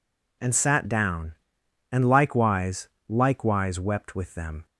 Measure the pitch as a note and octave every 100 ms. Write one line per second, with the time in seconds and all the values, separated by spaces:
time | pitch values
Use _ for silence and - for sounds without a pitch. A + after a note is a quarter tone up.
0 | _ _ _ _ B2 A#2+ D3 C#3+ G2+ A2+
1 | G2+ E2+ D#2+ - _ _ _ _ _ B2+
2 | B2 C3+ D3 A#2+ A2+ F#2+ F#2 F#2 - _
3 | - A2+ C3 B2+ A2+ G2+ F#2+ F2+ F#2+ G#2
4 | - F#2+ F2 - D#2+ D#2 -